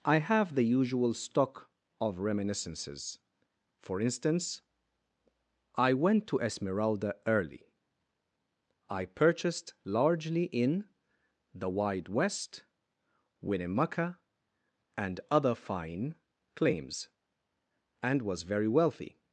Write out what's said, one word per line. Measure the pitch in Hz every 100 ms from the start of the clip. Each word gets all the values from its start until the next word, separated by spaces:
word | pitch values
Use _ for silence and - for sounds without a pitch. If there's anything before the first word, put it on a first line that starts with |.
I | - 156
have | 156 220 190
the | 135
usual | 117 127 127 127 120
stock | 113 - - 135 - - _ _ _
of | 110 90
reminiscences. | 101 104 101 101 87 78 - 69 - - _ _ _ _ _ _
For | - 95
instance: | 120 123 156 170 175 - _ _ _ _ _ _ _ _ _ _ _
I | - 127
went | 131 175 214 208
to | 123
Esmeralda | 113 - 98 95 110 104 104 - -
early. | 110 80 - _ _ _ _ _ _ _ _ _ _ _ _ _
I | 95
purchased | 92 - 156 170 175 165 - _
largely | - 107 147 170 156 165
in | 175 120 123 180 214 _ _ _ _ _ _
the | 95 95
"Wide | 92 104 98 82
West," | 107 196 - - - _ _ _ _ _ _ _ _
"Winnemucca," | 92 95 87 104 160 - 170 175 _ _ _ _ _ _ _ -
and | 98 92 -
other | 151 139
fine | 117 - 95 82 85 135 165 _ _ _
claims, | - 156 - - - - _ _ _ _ _ _ _ _ _
and | 120 139
was | 104 90
very | 82 104 110
wealthy. | 131 165 - - _ _